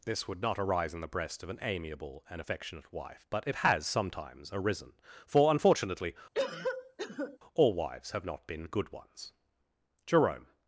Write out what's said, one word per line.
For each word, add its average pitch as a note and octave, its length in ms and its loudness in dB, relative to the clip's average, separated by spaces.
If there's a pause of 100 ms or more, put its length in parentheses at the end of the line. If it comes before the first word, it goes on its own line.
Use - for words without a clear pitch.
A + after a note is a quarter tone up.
This A2 220 -4
would F#2 140 -6
not G#2+ 160 0
arise F2 380 2
in E2+ 60 -4
the E2 60 -6
breast E2 360 -4
of E2+ 60 -8
an F#2 120 -8
amiable D#2 680 -4
and E2+ 120 -10
affectionate - 540 -8
wife, - 380 -12
but G#2+ 160 -2
it - 100 -4
has F2+ 280 2
sometimes D2+ 680 -4
arisen; F#2+ 400 -2 (320)
for, C#3+ 260 8
unfortunately, G2+ 640 4 (1400)
all B2 180 6
wives C#2 380 -4
have F#2+ 140 -6
not D#2+ 200 -8
been D#2+ 220 -8
good G2 240 -2
ones. - 420 -16 (720)
Jerome G2 400 4 (220)